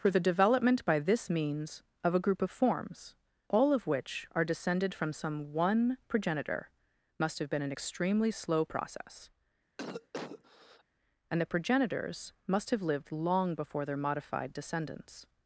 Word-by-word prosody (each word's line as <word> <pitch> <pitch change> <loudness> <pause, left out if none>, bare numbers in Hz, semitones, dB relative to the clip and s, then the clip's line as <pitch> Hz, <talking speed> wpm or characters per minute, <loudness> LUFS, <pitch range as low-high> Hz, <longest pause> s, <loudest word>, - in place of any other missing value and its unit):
For 205 - +6
the 190 -1 +4
development 245 +7 +5
by 160 -4 +4
this 200 +10 +1
means 155 -2 -2 0.2
of 175 +1 +3
a - - +6
group 195 0 +1
of 190 - +1
forms, 255 +5 -1 0.4
all 265 +8 +6
of 265 -8 +2
which 140 -5 -2
are 165 - +2
descended 180 +3 -1
from 155 -2 -2
some 150 -1 -6
one 220 +10 +3
progenitor, 175 - -1 0.5
must 160 0 -1
have 155 -3 -4
been 150 - 0
an 140 -1 -3
extremely 195 +10 0
slow 160 -6 0
process; - - -8 2.0
and 165 0 +1
the 165 - +1
progenitors 215 +4 0
must 195 +3 0
have 245 -5 +1
lived 155 -2 -2
long 175 +3 +1
before 145 -1 -4
their 145 -1 -3
modified 145 -1 -3
descendants. 150 +1 -7
170 Hz, 150 wpm, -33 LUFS, 150-200 Hz, 2.0 s, For